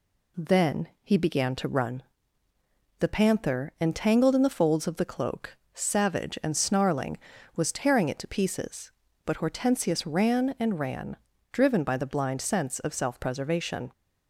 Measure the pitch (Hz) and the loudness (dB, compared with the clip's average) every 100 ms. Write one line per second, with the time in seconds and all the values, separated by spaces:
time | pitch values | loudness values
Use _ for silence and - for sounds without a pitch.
0 | _ _ _ - 160 185 160 - 165 _ | _ _ _ -12 2 4 4 0 -6 _
1 | - 196 170 143 127 131 143 135 120 127 | 0 2 2 2 0 -2 -2 -2 -2 -6
2 | _ _ _ _ _ _ _ _ _ _ | _ _ _ _ _ _ _ _ _ _
3 | 170 - 214 220 160 127 139 _ 165 - | -2 4 4 4 0 -2 -4 _ -2 0
4 | 220 233 262 262 269 - 160 160 175 165 | 4 6 6 6 2 4 2 4 0 -4
5 | 180 - 123 - - - _ - - 208 | -6 -4 -6 -6 -14 -20 _ -8 -2 0
6 | 202 170 - - 156 156 - 196 196 143 | 0 0 -6 -4 -4 -2 0 2 2 2
7 | - - - - - - 160 - 285 262 | -4 -8 -14 -20 -10 -2 -2 0 2 4
8 | 156 - - - 190 - - - - _ | 2 -2 -6 -2 -2 -2 -8 -10 -18 _
9 | _ _ - 156 160 - 247 247 - 165 | _ _ -6 -2 -4 -2 0 0 0 -4
10 | 160 160 226 247 262 - 226 175 135 - | -2 0 2 2 -2 -2 -4 -2 -4 -6
11 | - - _ _ _ - 269 220 131 127 | -10 -14 _ _ _ 2 4 4 0 -2
12 | 139 147 135 131 - 202 135 - 151 - | -2 -2 -2 -4 -2 -2 -2 -4 -6 -4
13 | 131 - 131 127 139 170 - - 123 _ | -4 -4 -6 -4 -2 -2 -4 -8 -10 _
14 | _ _ | _ _